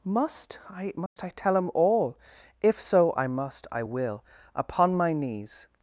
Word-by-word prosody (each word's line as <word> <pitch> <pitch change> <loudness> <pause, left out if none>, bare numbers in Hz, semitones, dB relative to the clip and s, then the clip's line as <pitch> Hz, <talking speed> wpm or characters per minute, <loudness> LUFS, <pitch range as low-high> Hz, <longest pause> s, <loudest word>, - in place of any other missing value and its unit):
Must 240 +11 +1
I 195 +2 -8
must 185 +3 -8
I 185 - -6
tell 190 +2 0
him 185 -2 +2
all? 195 +8 +3 0.4
If 215 +1 +3
so 175 -4 +5
I 130 0 0
must, 135 +1 -3
I 115 - -4
will 115 -2 -5 0.3
upon 180 0 +2
my 170 -2 +2
knees." 115 -8 -5
175 Hz, 165 wpm, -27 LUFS, 130-190 Hz, 0.4 s, so